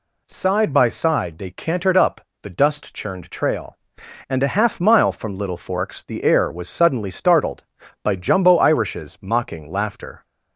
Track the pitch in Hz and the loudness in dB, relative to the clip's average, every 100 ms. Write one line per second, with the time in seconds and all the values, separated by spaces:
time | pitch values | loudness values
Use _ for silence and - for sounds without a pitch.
0 | _ _ _ - 185 202 208 135 123 - | _ _ _ -4 0 0 2 4 2 2
1 | 160 143 90 82 95 - - 175 190 180 | 0 0 -2 -6 -10 -6 -4 -2 2 2
2 | 117 - _ _ - 92 147 - - - | 2 -2 _ _ -14 0 0 0 -10 -10
3 | 104 92 87 - 143 101 73 _ _ - | -8 -8 -10 -4 -2 -2 -8 _ _ -20
4 | - - - 131 131 196 226 - 180 220 | -20 -20 -4 -2 0 2 0 2 2 4
5 | 107 - 107 95 98 87 - 90 92 - | 2 0 -6 -4 -4 -4 -4 -4 -4 -8
6 | - 110 147 147 85 82 87 - 170 127 | -8 -2 2 2 0 -4 -10 0 2 2
7 | 101 - 180 165 87 69 _ _ - _ | -6 -2 2 2 2 -8 _ _ -20 _
8 | - 95 101 180 180 180 123 143 101 90 | -4 -2 0 4 4 4 4 2 0 -4
9 | 76 - 98 117 - 82 76 92 107 - | -10 -12 -2 -2 -2 -10 -6 -4 -4 -6
10 | 65 - _ _ _ | -14 -14 _ _ _